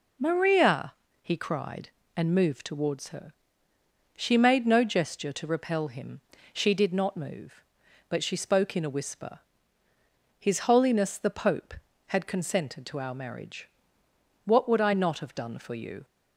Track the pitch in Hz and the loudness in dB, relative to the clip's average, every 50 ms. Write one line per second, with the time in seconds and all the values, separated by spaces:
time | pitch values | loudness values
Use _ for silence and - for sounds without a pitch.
0 | _ _ _ _ 254 320 349 359 370 392 392 381 311 208 160 135 135 131 _ _ | _ _ _ _ -2 0 2 2 4 4 6 6 6 6 4 2 -4 -12 _ _
1 | _ _ _ _ _ - 175 151 - - 165 139 - - - - - - _ _ | _ _ _ _ _ -4 -4 -4 -2 -6 -6 -6 -6 -8 -10 -12 -14 -16 _ _
2 | _ _ _ 170 165 165 175 190 185 160 135 - - - 156 143 147 147 143 135 | _ _ _ -2 0 2 4 4 4 2 0 -4 -10 -10 -4 -2 -2 -2 -2 -4
3 | - - - - - 151 _ _ _ _ _ _ _ _ _ _ _ _ _ _ | -10 -14 -14 -14 -16 -16 _ _ _ _ _ _ _ _ _ _ _ _ _ _
4 | _ _ _ - - - 240 233 240 247 262 269 233 226 226 233 247 208 - 190 | _ _ _ -10 0 2 4 6 6 6 4 4 4 4 4 4 4 4 2 0
5 | 156 - - - - 143 135 - - 151 165 156 - - 165 156 156 143 117 135 | 0 0 -6 -8 -8 -8 -8 -8 -4 -4 -4 -6 -4 -4 -4 -4 -4 -4 -8 -12
6 | 135 123 123 139 _ _ - _ - - _ - - 208 202 175 208 185 175 190 | -12 -12 -14 -16 _ _ -20 _ -20 -14 _ 0 2 2 4 4 2 2 2 0
7 | 190 196 - 180 143 135 - - - 123 - - _ _ _ _ _ _ _ _ | 0 -2 -2 -6 -8 -8 -10 -12 -14 -18 -20 -20 _ _ _ _ _ _ _ _
8 | _ _ - 160 - - 190 170 - _ 196 190 202 - - 180 156 147 131 139 | _ _ -4 -4 -2 -4 -4 -6 0 _ 2 2 2 0 -2 -4 -4 -2 -4 -6
9 | - - - _ - - - - _ _ _ _ _ _ _ _ _ _ _ _ | -6 -6 -12 _ -14 -14 -14 -16 _ _ _ _ _ _ _ _ _ _ _ _
10 | _ _ _ _ _ _ _ _ - 202 185 - - - 240 247 262 262 240 208 | _ _ _ _ _ _ _ _ -2 0 0 0 4 6 6 6 6 6 4 2
11 | 196 - - - - 202 - - - 208 156 - _ _ - - _ _ _ _ | 2 0 -4 -4 -4 -4 -4 0 0 0 0 0 _ _ -20 -20 _ _ _ _
12 | _ _ - 196 - - - 185 165 - - 190 156 123 - - 127 - - 143 | _ _ -4 -4 -4 -2 -6 -6 -4 -2 -2 -2 -2 -4 -12 -14 -14 -10 -10 -8
13 | 131 131 127 135 135 120 117 120 - - - - - _ _ _ _ _ _ _ | -8 -8 -8 -8 -10 -10 -10 -12 -14 -14 -16 -18 -18 _ _ _ _ _ _ _
14 | _ _ _ _ _ _ _ _ _ 196 220 247 254 247 226 220 214 208 202 190 | _ _ _ _ _ _ _ _ _ 2 2 2 4 2 2 2 4 2 2 2
15 | 185 170 147 - - 131 - - 120 117 117 123 - - 123 117 110 - - 101 | 2 0 -2 -4 -10 -10 -8 -8 -8 -8 -8 -12 -10 -10 -8 -8 -8 -10 -12 -12
16 | 135 _ _ _ _ _ _ | -14 _ _ _ _ _ _